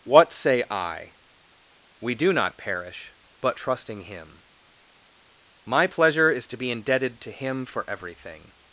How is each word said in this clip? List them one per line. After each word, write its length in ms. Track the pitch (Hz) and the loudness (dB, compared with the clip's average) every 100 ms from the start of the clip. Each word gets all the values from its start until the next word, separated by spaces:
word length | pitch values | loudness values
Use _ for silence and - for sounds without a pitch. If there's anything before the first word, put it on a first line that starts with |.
What 300 | - 147 170 | 10 8 8
say 300 | - 147 123 - | 2 0 0 0
I? 420 | 104 87 80 82 - _ _ _ _ _ _ _ _ | -4 -4 -8 -14 -20 _ _ _ _ _ _ _ _
We 140 | 113 | -6
do 180 | 117 175 | 0 2
not 240 | 165 92 - | 2 -2 -4
perish, 560 | 107 90 90 - - - _ _ | -6 -6 -8 -14 -18 -20 _ _
but 200 | 127 | -2
trusting 480 | - - 127 - 104 | -2 -4 -4 -6 -14
Him. 400 | 90 92 78 78 - _ _ _ _ _ _ _ _ _ _ _ - | -12 -16 -16 -20 -20 _ _ _ _ _ _ _ _ _ _ _ 0
My 200 | 135 185 | 2 2
pleasure 460 | - 160 151 160 | 4 2 4 2
is 160 | 127 - | 2 -6
to 100 | 113 | -8
be 140 | 127 | -6
indebted 500 | 117 110 131 131 113 | -4 -2 0 0 -6
to 100 | 117 | -14
Him 340 | 104 131 131 127 | -8 -6 -6 -6
for 220 | 117 92 | -8 -8
everything. 680 | 98 87 85 92 78 80 - _ | -10 -12 -14 -18 -18 -20 -20 _